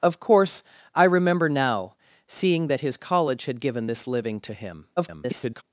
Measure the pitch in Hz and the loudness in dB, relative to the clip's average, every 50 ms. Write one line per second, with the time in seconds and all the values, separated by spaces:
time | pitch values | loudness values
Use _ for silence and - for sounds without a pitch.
0 | - 175 170 _ - - 220 196 196 185 - - _ _ - - - - _ 160 | 2 0 0 _ 2 4 6 6 6 2 -2 -14 _ _ -20 -20 -20 -4 _ 4
1 | 180 185 180 180 180 175 175 175 165 156 143 139 135 127 113 101 92 92 _ _ | 6 6 6 4 4 4 2 2 2 2 2 2 2 2 0 -2 -4 -8 _ _
2 | _ _ _ _ _ _ - - - 190 170 165 165 147 143 123 - 139 127 - | _ _ _ _ _ _ -8 -2 2 2 2 2 2 0 0 0 0 -4 -6 -6
3 | - - 180 180 165 143 131 117 - 143 127 117 131 139 117 120 113 113 117 - | -4 -2 0 0 2 0 -2 -4 -4 -8 -6 -2 -4 -4 -2 -2 -4 -4 -6 -6
4 | - 127 123 120 107 113 107 104 - - 104 - 110 95 85 78 76 _ _ 175 | -6 -4 -4 -4 -4 -4 -6 -6 -10 -12 -14 -12 -12 -14 -14 -16 -20 _ _ -6
5 | 170 - 82 78 147 123 - - - 120 113 - _ _ | -6 -6 -10 -10 -8 -8 -8 -6 -8 -8 -8 -10 _ _